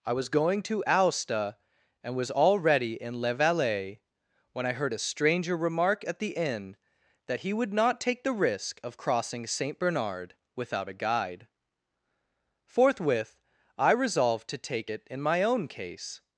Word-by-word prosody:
I 120 - -1
was 130 +1 -2
going 170 +8 +2
to 215 +1 -2
Aosta, 130 - +2 0.5
and 120 +1 -5
was 125 -1 -2
already 150 - +4
in 120 0 -7
Le 120 0 0
Valais, 110 - +1 0.5
when 125 - -4
I 125 - +1
heard 140 +2 -2
a - - -5
stranger 170 +4 +1
remark 170 +5 +1
at 170 +3 -5
the 210 -4 -4
inn 110 - -3 0.5
that - - -3
he 190 +3 -3
would 225 -1 -2
not 230 +3 +3
take 245 0 -1
the 270 - 0
risk 205 - -1
of 120 -1 -10
crossing 120 0 -2
Saint 135 +6 -3
Bernard 105 - -2 0.2
without 120 -6 -4
a - - -8
guide. 110 -3 -2 1.2
Forthwith 190 - +2 0.4
I - - +6
resolved 125 - +2
to 145 - -6
take 110 -2 -5
it 110 - -8
in 130 +2 -8
my 170 +6 +3
own 225 - +1
case. 90 -6 -10
145 Hz, 160 wpm, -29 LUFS, 115-185 Hz, 1.2 s, I